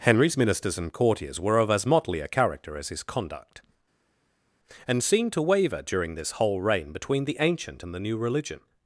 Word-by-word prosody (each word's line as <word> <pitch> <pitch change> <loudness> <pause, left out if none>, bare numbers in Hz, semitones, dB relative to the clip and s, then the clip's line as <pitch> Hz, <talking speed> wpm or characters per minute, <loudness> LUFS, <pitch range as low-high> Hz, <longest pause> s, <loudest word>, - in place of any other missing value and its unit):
Henry's 135 +8 +6
ministers 100 - +1
and 85 -2 -6
courtiers 115 -7 0
were 105 +5 +3
of 110 -1 +3
as 105 -2 +2
motley 120 - +2
a 70 - -7
character 75 - -1
as 75 -2 -7
his - - -7
conduct; - - -8 1.3
and 125 -1 +2
seemed 225 +2 +3
to 160 - 0
waver, 190 0 +2
during 85 -3 -3
this 80 -2 -4
whole 100 -4 0
reign, 95 -8 0
between 135 - -3
the 150 - -3
ancient 160 - -1
and 90 0 -12
the 90 - -7
new 110 +3 -3
religion. 120 +6 -3
110 Hz, 190 wpm, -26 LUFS, 90-150 Hz, 1.3 s, Henry's